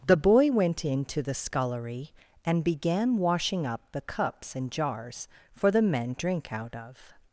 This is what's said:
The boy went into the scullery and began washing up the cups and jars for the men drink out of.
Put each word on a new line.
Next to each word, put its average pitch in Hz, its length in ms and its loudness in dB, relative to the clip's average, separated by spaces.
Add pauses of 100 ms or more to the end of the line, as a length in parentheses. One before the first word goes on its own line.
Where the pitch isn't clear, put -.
The 185 100 8
boy 233 340 6
went 180 320 2
into 139 380 -2
the 131 140 -4
scullery 123 760 -6 (320)
and 165 200 2
began 175 540 0
washing 175 500 0
up 117 140 -6 (100)
the 143 100 -8
cups - 540 -6
and 131 160 -6
jars - 560 -6 (260)
for - 160 2
the 214 120 4
men 127 340 0
drink 175 400 -4
out 113 200 -10
of. 117 400 -16 (180)